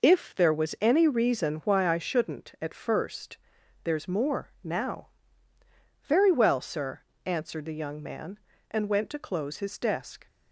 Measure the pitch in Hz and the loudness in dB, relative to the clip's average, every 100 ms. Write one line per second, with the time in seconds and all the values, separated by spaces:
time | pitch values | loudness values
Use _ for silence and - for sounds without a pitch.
0 | 269 359 - - 170 156 156 - 220 294 | 6 4 2 0 2 2 -2 0 2 4
1 | 320 240 240 233 156 156 208 196 180 165 | 4 2 0 0 -2 -2 0 2 2 0
2 | - 254 - 143 - _ 160 - - 208 | 0 -2 0 -6 -12 _ -10 -6 -2 0
3 | 160 - - - _ _ _ _ - 156 | -2 -10 -18 -20 _ _ _ _ -4 -4
4 | - 185 277 208 127 _ 160 170 240 175 | -2 -2 -2 -4 -8 _ -6 -4 -4 -8
5 | - _ _ _ _ _ _ _ _ _ | -14 _ _ _ _ _ _ _ _ _
6 | _ 330 403 269 202 135 - 160 135 135 | _ 4 6 6 4 4 -2 -6 -6 -8
7 | _ _ - 175 156 156 147 156 147 151 | _ _ -4 -4 -4 -8 -6 -6 -6 -8
8 | 147 135 156 208 _ _ _ 226 208 208 | -10 -10 -10 -12 _ _ _ -4 0 -2
9 | 220 285 - 175 143 151 202 - 226 143 | -2 -10 -6 -4 -4 -6 -8 -4 -2 -2
10 | - - _ _ _ | -6 -20 _ _ _